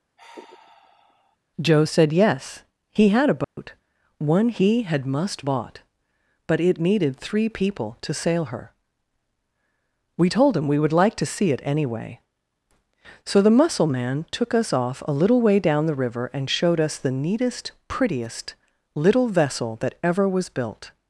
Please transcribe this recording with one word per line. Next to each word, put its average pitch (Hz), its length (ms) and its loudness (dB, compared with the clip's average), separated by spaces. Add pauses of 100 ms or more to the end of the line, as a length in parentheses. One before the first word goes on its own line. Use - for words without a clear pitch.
(1600)
Joe 156 240 4
said 156 260 2
yes, 165 520 0 (280)
he 208 180 4
had 254 200 4
a 170 60 2
boat, - 380 -10 (460)
one 175 300 2
he 220 340 2
had 147 240 -4
must 139 400 -4
bought, 127 360 -4 (680)
but 160 140 0
it 175 200 2
needed 170 380 0
three 220 320 -2
people 123 500 -4
to 156 140 -8
sail 170 320 -2
her. 110 260 -12 (1400)
We 170 140 4
told 247 260 4
him 147 100 -2
we 143 120 2
would 151 160 0
like 190 220 2
to 156 100 -2
see 180 260 -2
it - 100 -2
anyway. 120 580 -4 (1040)
So 196 160 4
the 214 80 6
mussel 240 360 4
man 131 440 -2
took - 240 -4
us 226 180 -2
off 127 340 -2
a 151 60 -2
little 214 300 2
way 202 160 4
down 156 260 2
the 160 100 -2
river 123 380 -4
and 139 160 -6
showed 170 320 0
us 156 160 -2
the 131 140 -4
neatest, 202 640 -4 (140)
prettiest, 131 680 -6 (400)
little 220 340 2
vessel 135 520 -2
that 131 220 -4
ever 180 260 0
was 185 180 -2
built. - 440 -8 (180)